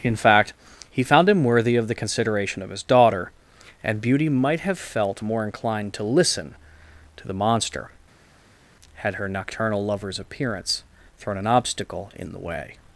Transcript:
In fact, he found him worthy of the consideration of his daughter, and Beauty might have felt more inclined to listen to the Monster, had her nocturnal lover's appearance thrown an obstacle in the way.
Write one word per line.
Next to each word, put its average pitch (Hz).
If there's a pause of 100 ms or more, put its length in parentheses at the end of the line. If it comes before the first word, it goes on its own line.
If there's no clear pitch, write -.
In 120
fact, 107 (380)
he 127
found 160
him 196
worthy 120
of 113
the 117
consideration 104
of 95
his 98
daughter, 110 (520)
and 107
Beauty 139
might 143
have 190
felt 101
more 110
inclined 107
to 107
listen 110 (640)
to -
the 95
Monster, 104 (1080)
had 101
her 98
nocturnal 101
lover's 98
appearance 101 (380)
thrown 101
an 95
obstacle 104
in 87
the 95
way. 82 (180)